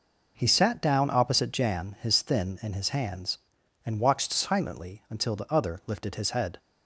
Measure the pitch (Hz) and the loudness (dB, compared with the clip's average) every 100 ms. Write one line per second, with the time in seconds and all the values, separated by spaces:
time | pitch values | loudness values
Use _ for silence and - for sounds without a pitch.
0 | _ _ _ - 123 - 202 240 156 139 | _ _ _ -2 2 4 4 4 2 2
1 | 139 127 123 131 120 - 120 87 95 101 | 4 2 4 2 0 0 0 0 -6 -6
2 | 117 - - 127 92 95 110 95 - 143 | 0 0 2 0 0 -4 -6 -4 -2 -2
3 | 113 92 92 - _ _ _ _ - 107 | -4 -6 -6 -8 _ _ _ _ -6 2
4 | 123 139 - - - 202 147 65 90 104 | 4 4 2 0 2 0 0 -6 -12 -14
5 | _ 113 123 104 - 156 87 82 - 107 | _ -4 -2 -2 0 0 0 -6 -6 -6
6 | 104 104 104 123 95 - _ _ | -6 -4 -2 -2 -4 -8 _ _